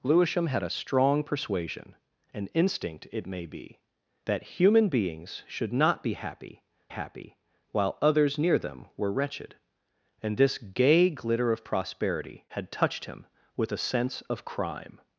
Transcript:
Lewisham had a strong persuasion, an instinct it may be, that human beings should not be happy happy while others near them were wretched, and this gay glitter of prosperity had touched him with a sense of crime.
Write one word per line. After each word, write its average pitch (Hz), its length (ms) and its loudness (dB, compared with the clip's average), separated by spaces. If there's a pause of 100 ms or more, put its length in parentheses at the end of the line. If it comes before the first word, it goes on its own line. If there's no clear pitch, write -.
Lewisham 170 440 4
had 127 160 0
a 87 60 -4
strong 139 540 2
persuasion, 98 720 -4 (380)
an 101 220 -6
instinct 165 560 0
it 107 160 -6
may 92 180 -6
be, 76 340 -14 (460)
that - 320 -2
human 214 320 6
beings 92 580 -2
should 107 240 -4
not 147 300 2
be 113 120 -2
happy - 500 -10 (240)
happy - 500 -10 (320)
while 101 320 0
others 147 360 4
near 151 200 2
them 71 280 -6 (100)
were 101 160 0
wretched, - 420 -6 (680)
and 107 140 -2
this 131 220 4
gay 143 520 4
glitter 117 420 0
of - 120 -4
prosperity 92 840 -2
had - 220 -8
touched - 320 -2
him - 220 -12 (300)
with 113 140 0
a 104 60 -2
sense 123 460 -2
of - 220 -6
crime. - 560 -8 (180)